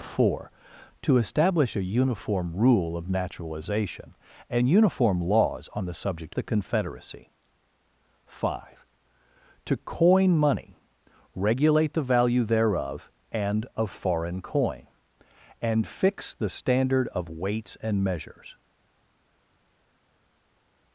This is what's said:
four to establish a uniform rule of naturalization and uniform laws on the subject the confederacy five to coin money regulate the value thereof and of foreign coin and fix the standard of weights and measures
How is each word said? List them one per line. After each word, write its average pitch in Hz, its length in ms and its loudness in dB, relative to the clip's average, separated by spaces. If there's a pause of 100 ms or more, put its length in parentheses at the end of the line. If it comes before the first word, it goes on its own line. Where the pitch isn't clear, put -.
four - 480 -2 (520)
to 131 140 4
establish 156 580 0
a 101 80 0
uniform 101 720 -2
rule 98 400 4
of 87 140 -6
naturalization 92 1040 -4 (340)
and 123 200 2
uniform 135 500 4
laws 85 540 0
on 107 120 -4
the 87 80 -6
subject 82 420 -6
the 123 80 -2
confederacy 101 920 -4 (960)
five - 580 -8 (840)
to 131 100 0
coin 185 600 4
money 147 460 0 (520)
regulate 147 600 2
the 160 80 0
value 123 420 4
thereof 101 680 0 (200)
and 107 360 -2 (100)
of 110 140 -2
foreign 87 520 -2
coin 82 460 -2 (760)
and 110 240 0
fix - 480 -2
the 104 160 -2
standard 131 580 0
of 85 200 -4
weights 98 520 -6
and 104 220 0
measures - 540 -4 (2500)